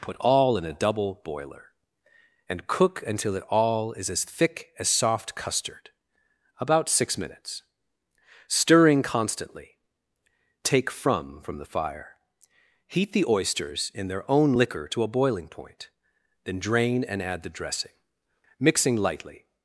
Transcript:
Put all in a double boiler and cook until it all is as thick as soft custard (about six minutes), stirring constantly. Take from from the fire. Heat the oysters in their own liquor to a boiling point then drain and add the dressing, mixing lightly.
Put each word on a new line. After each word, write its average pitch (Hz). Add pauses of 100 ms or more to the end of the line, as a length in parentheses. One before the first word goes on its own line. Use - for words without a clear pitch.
Put -
all 131
in 85
a 80
double 104
boiler 71 (800)
and 90
cook -
until 104
it 92
all 113
is 95
as -
thick - (100)
as -
soft -
custard - (720)
(about 156
six -
minutes), - (840)
stirring 160
constantly. - (880)
Take 131
from 73
from 78
the 71
fire. 76 (720)
Heat 196
the 196
oysters 87
in 98
their 95
own 143
liquor 117
to -
a 110
boiling 120
point - (560)
then 92
drain 120
and 98
add 90
the 82
dressing, - (680)
mixing 143
lightly. 78 (180)